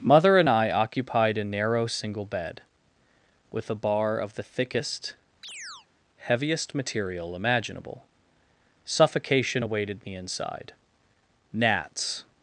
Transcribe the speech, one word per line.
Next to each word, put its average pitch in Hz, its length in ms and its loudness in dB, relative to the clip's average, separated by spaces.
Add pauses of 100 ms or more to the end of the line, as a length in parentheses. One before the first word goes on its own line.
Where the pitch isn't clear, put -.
Mother 165 360 8
and 160 100 6
I 113 220 4
occupied 110 680 2
a 104 80 -2
narrow 107 420 0
single 107 380 -6
bed, 87 380 -8 (880)
with - 180 -6
a 113 60 -2
bar 107 420 0
of 101 180 -8
the 110 80 -8
thickest, - 680 -6 (1160)
heaviest 147 440 -2
material 92 640 -4
imaginable. 104 680 -4 (800)
Suffocation 135 800 2
awaited 104 440 -2
me 95 120 -10
inside, - 560 -8 (800)
gnats 110 720 0 (180)